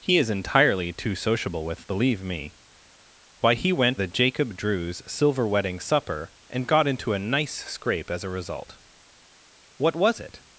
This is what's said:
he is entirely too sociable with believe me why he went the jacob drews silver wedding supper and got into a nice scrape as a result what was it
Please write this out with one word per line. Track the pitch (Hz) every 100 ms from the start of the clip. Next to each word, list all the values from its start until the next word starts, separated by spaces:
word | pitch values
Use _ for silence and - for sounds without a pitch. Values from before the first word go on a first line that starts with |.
he | - 180
is | 113
entirely | 101 90 135 143 95 87
too | - 113
sociable | 95 - 110 - 85
with | 80 82 -
believe | 98 131 104
me | 92 85 71 - - - - - - - - -
why | 117
he | 120 185
went | 170 123
the | 123 95
jacob | - 127 - 127
drews | 92 107 95 85 87 -
silver | - 147 131
wedding | 110 101 95 90
supper | - 147 - 76 80 - -
and | 127 127
got | 156 143
into | 131 -
a | 98
nice | 101 139 151
scrape | - - - 127 90 -
as | 87
a | 95
result | 92 87 76 - - - - - - _ - _ _ - -
what | 151 160
was | 208 233
it | - - -